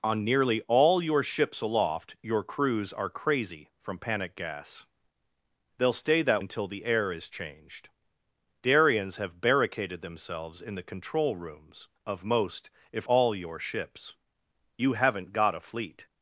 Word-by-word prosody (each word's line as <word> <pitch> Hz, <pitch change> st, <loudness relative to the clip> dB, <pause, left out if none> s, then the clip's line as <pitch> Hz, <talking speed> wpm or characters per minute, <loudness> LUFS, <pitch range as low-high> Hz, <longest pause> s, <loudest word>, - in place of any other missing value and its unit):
"On 110 Hz, -1 st, 0 dB
nearly 120 Hz, -1 st, +3 dB
all 155 Hz, +10 st, +7 dB
your 155 Hz, -4 st, +2 dB
ships 130 Hz, -, -1 dB
aloft -, -, -1 dB
your 110 Hz, -2 st, -1 dB
crews 115 Hz, -8 st, -1 dB
are 100 Hz, -, -4 dB
crazy 105 Hz, -, -2 dB
from -, -, -9 dB
panic -, -, -4 dB
gas. 75 Hz, 0 st, -9 dB, 0.9 s
They'll 125 Hz, 0 st, +3 dB
stay 155 Hz, +6 st, +3 dB
that 105 Hz, -10 st, +3 dB
until 100 Hz, +1 st, -5 dB
the 100 Hz, +1 st, -10 dB
air 110 Hz, -5 st, +2 dB
is 80 Hz, -, -9 dB
changed. -, -, -12 dB, 0.7 s
Darians 125 Hz, -, +5 dB
have 90 Hz, -4 st, -7 dB
barricaded 90 Hz, -3 st, +2 dB
themselves 80 Hz, 0 st, -9 dB
in 105 Hz, -, -10 dB
the 90 Hz, -, -7 dB
control 120 Hz, -, -2 dB
rooms 75 Hz, -3 st, -14 dB, 0.2 s
of -, -, -6 dB
most -, -, -1 dB, 0.2 s
if -, -, -6 dB
all 125 Hz, -3 st, +4 dB
your 85 Hz, -4 st, -9 dB
ships. -, -, -7 dB, 0.6 s
You 135 Hz, 0 st, +2 dB
haven't 105 Hz, -7 st, +1 dB
got 105 Hz, -1 st, +3 dB
a -, -, -9 dB
fleet. -, -, -9 dB
105 Hz, 150 wpm, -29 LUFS, 90-130 Hz, 0.9 s, all